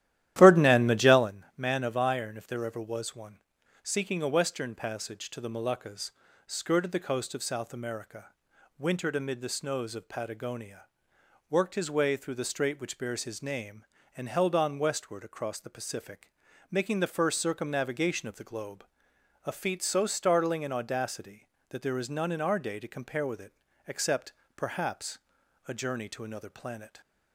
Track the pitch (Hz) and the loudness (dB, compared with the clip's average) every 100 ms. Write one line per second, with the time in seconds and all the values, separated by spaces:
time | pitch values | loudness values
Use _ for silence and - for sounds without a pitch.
0 | _ _ _ - 185 165 143 120 120 113 | _ _ _ 12 12 12 8 8 6 6
1 | 131 131 110 98 - - 127 131 123 123 | 8 8 6 -6 -20 -6 -4 -2 -2 0
2 | 127 131 110 110 - 120 117 117 110 117 | 0 0 -4 -10 -8 -4 -4 -6 -6 -6
3 | 113 117 107 101 _ _ _ _ - 208 | -8 -12 -18 -20 _ _ _ _ -4 -4
4 | 190 180 147 156 - - 127 110 117 107 | -2 -2 2 2 0 -4 -10 -6 -8 -6
5 | - 107 - - 120 113 117 123 110 101 | -10 -12 -12 -10 -8 -4 -4 -4 -8 -12
6 | - _ _ _ - - - 170 180 180 | -14 _ _ _ -12 -10 0 0 0 -6
7 | - 131 117 131 - 120 113 123 117 113 | -2 -4 -4 -8 -6 -6 -8 -10 -8 -10
8 | 101 110 - _ _ _ _ - 147 180 | -12 -18 -20 _ _ _ _ -6 -2 0
9 | 156 143 135 123 123 - 143 135 113 113 | 0 -2 -4 -6 -6 -6 -4 -4 -4 -8
10 | - - 113 110 123 123 104 98 - _ | -10 -8 -8 -6 -8 -8 -12 -18 -20 _
11 | _ _ _ _ _ 156 185 208 156 147 | _ _ _ _ _ 2 2 -2 -2 2
12 | 143 135 - 123 123 - 143 143 123 - | 2 0 -4 -6 -6 -2 -2 -2 -10 -6
13 | 123 120 - 107 139 135 104 104 _ _ | -6 -4 -8 -8 -6 -6 -8 -16 _ _
14 | _ - 123 139 180 165 151 139 151 147 | _ -12 -6 0 2 2 0 0 -2 -2
15 | - 101 110 - 110 104 - - - 117 | -8 -16 -14 -8 -6 -6 -14 -14 -8 -8
16 | - 98 - _ _ - _ 185 190 202 | -10 -20 -20 _ _ -20 _ -2 0 0
17 | 180 - 165 - 165 160 151 143 131 120 | 0 2 0 2 -2 -2 -2 -2 -2 0
18 | 170 165 117 - 113 113 104 101 - _ | -2 -2 -8 -12 -10 -8 -8 -14 -20 _
19 | _ _ _ _ - - 190 185 - 185 | _ _ _ _ -10 -4 -4 -4 -2 0
20 | 208 - 190 170 165 165 143 127 117 127 | 0 0 4 4 4 -2 -2 -4 -2 -2
21 | 123 - 98 104 _ _ _ 127 135 127 | -2 -6 -14 -20 _ _ _ -6 -2 -2
22 | 123 147 170 165 160 202 120 104 113 139 | -4 -4 -4 -2 0 0 -2 -8 -10 -12
23 | 123 151 143 104 98 _ _ _ - - | -6 -4 -4 -6 -12 _ _ _ -12 -4
24 | - 135 - _ _ - 131 - 156 95 | 0 0 -2 _ _ -8 -6 -2 -4 -4
25 | - - _ _ _ _ - 120 131 123 | -12 -12 _ _ _ _ -12 -6 -4 -4
26 | 104 - 110 107 104 - 127 113 107 - | -8 -10 -10 -12 -14 -12 -12 -12 -14 -20
27 | _ _ _ | _ _ _